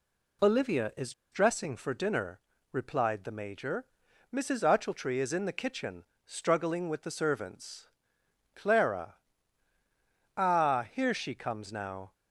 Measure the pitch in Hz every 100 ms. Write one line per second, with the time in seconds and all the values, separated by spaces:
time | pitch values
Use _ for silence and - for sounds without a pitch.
0 | _ _ _ _ 208 233 262 147 110 -
1 | 131 - _ - 214 - 175 123 - 123
2 | 190 160 92 87 _ _ _ 139 - 143
3 | 113 107 98 107 104 101 131 202 254 _
4 | _ _ _ 254 269 254 156 202 - -
5 | 143 127 131 170 196 - 262 - 117 90
6 | _ _ _ - - 165 165 170 175 151
7 | 170 - 156 127 92 107 - - - _
8 | _ _ _ _ _ - 196 226 147 95
9 | 95 - _ _ _ _ _ _ _ _
10 | _ _ _ - 185 175 151 127 117 -
11 | 262 220 - 120 127 107 104 107 98 95
12 | 95 _ _